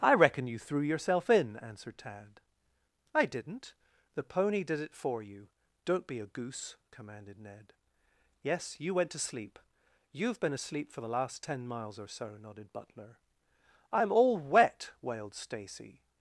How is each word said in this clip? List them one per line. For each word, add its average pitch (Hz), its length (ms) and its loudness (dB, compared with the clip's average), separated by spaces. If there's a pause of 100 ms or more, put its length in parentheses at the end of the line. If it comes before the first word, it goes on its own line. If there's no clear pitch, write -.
"I 269 140 8
reckon 143 320 8
you 117 100 -4
threw 147 240 -2
yourself 160 480 2
in," 139 280 6
answered 113 420 -12
Tad. 104 420 -14 (720)
"I 302 140 4
didn't." 151 480 -8 (400)
"The 143 80 -4
pony 202 400 0
did 156 160 -2
it 151 160 -8
for 120 260 -4
you. 101 280 -16 (360)
Don't 175 220 0
be 123 120 -6
a 104 60 -6
goose," 123 500 -10 (140)
commanded 104 480 -16
Ned. 104 360 -18 (680)
"Yes, - 380 -4
you 180 160 -4
went 180 160 2
to 151 100 -10
sleep. - 400 -8 (540)
You've 214 260 -2
been 143 140 0
asleep 147 360 -6
for - 120 -10
the 113 80 -6
last 123 340 -2
ten 127 260 -6
miles 113 320 -8
or 101 100 -12
so," 107 280 -12
nodded 107 380 -16
Butler. 117 420 -14 (720)
"I'm 196 220 2
all 233 240 6
wet," 156 540 4 (100)
wailed 110 320 -6
Stacy. 107 680 -12 (180)